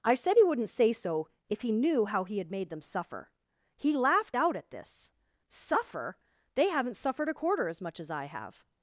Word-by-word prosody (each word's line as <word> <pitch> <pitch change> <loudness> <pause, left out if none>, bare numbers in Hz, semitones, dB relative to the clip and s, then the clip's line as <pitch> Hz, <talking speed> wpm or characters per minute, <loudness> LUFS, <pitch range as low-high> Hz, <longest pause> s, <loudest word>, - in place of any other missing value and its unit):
I 235 - +6
said 365 - +2
he 455 - +12
wouldn't 280 - +1
say 230 -3 +4
so 165 -8 -3 0.2
if 210 0 -3
he 240 - -1
knew 240 +1 +3
how 200 -3 -1
he 205 +2 -7
had 185 -2 -5
made 190 -3 -5
them 160 -2 -10
suffer. 175 +3 -7 0.4
He 295 +1 +1
laughed 275 - +3
out 335 +7 +3
at - - -13
this." - - -11 0.4
Suffer? 465 +1 -3 0.4
They - - +4
haven't 255 - -1
suffered 280 +6 -2
a 315 - 0
quarter 335 - 0
as 165 +2 -7
much 170 -2 -8
as 165 0 -10
I 145 -3 -5
have. - - -12
230 Hz, 210 wpm, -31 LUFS, 185-300 Hz, 0.4 s, he